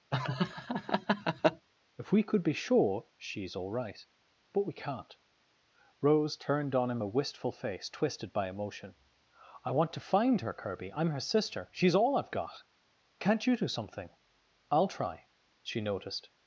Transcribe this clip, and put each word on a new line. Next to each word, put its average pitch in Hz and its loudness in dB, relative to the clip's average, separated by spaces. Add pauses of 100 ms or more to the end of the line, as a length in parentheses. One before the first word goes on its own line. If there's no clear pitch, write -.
(2000)
"If - -2
we 208 6
could 202 2
be 156 2
sure 127 2 (100)
she's - -8
all 95 -4
right. 110 -6 (480)
But 202 2
we - -6
can't." - -10 (840)
Rose 151 4
turned 143 0
on 123 4
him 120 -2
a 107 0
wistful 123 -2
face, - -6
twisted - -4
by 98 0
emotion. 98 -8 (680)
"I 120 -2
want 151 2
to - -6
find 226 4
her, 110 -4
Kirby. 92 -8
I'm 165 0
her 143 -2
sister. - -2
She's 175 4
all 240 4
I've - -2
got. - -6 (560)
Can't 214 2
you 254 4
do 185 0
something?" 98 -6 (600)
"I'll 170 4
try." 90 -6 (360)
She - -4
noticed 101 -4 (180)